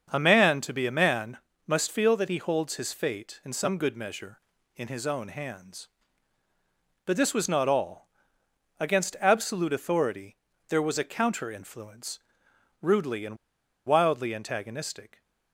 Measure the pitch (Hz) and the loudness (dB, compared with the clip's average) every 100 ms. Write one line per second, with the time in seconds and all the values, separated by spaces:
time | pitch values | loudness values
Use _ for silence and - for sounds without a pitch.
0 | _ 139 156 220 190 139 127 131 123 139 | _ 2 6 8 6 4 -4 -2 -2 2
1 | 175 120 110 127 _ _ - 156 - - | 2 2 -4 -12 _ _ -2 -2 0 2
2 | 214 226 185 175 - 160 156 - 120 - | 2 2 0 -2 -2 -2 -2 -6 -8 -4
3 | 156 104 - - 139 123 196 185 147 117 | -4 -4 -10 -16 -10 -2 -2 0 -2 -2
4 | 107 92 98 110 _ _ _ - 120 127 | -10 -10 -14 -18 _ _ _ -12 -10 -6
5 | 139 143 101 123 139 98 92 - - _ | -4 -4 -8 -10 -10 -12 -16 -18 -20 _
6 | _ _ _ _ _ _ _ _ _ _ | _ _ _ _ _ _ _ _ _ _
7 | - 185 277 233 180 156 135 139 87 95 | -2 0 2 0 2 2 4 2 0 -10
8 | _ _ _ _ _ _ _ _ 156 190 | _ _ _ _ _ _ _ _ 0 0
9 | 180 - 196 220 - 196 165 139 - 170 | 0 0 4 4 2 -2 -2 -2 0 2
10 | 131 98 98 _ _ _ _ 160 156 151 | 2 -2 -14 _ _ _ _ 0 2 -2
11 | 139 - 233 - 117 104 92 120 107 113 | -4 0 0 0 -8 -10 -14 -16 -16 -14
12 | - - _ _ _ _ _ _ 160 208 | -12 -12 _ _ _ _ _ _ 2 2
13 | 147 110 107 107 _ _ _ _ - 151 | 2 -6 -6 -12 _ _ _ _ 4 4
14 | 170 135 120 110 107 117 104 123 151 - | 6 2 -2 -4 -6 -6 -6 -10 -10 -12
15 | 104 _ _ _ _ | -16 _ _ _ _